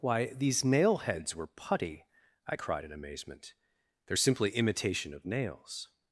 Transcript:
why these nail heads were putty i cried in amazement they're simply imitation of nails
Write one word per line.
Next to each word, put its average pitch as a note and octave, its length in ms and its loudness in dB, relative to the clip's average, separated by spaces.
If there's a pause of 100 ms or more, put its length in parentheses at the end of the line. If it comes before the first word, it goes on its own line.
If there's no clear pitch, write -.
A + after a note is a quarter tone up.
why A#2+ 320 0
these C3 320 2
nail D#3+ 320 6
heads E2+ 380 -4
were E2 120 -6
putty - 580 -2 (420)
i - 80 -2
cried D2+ 300 -2
in D#2 80 -12
amazement C#2+ 640 -12 (520)
they're F#2+ 120 0
simply A2 360 4
imitation G#2+ 600 0
of D2 140 -12
nails G#2 640 -6 (220)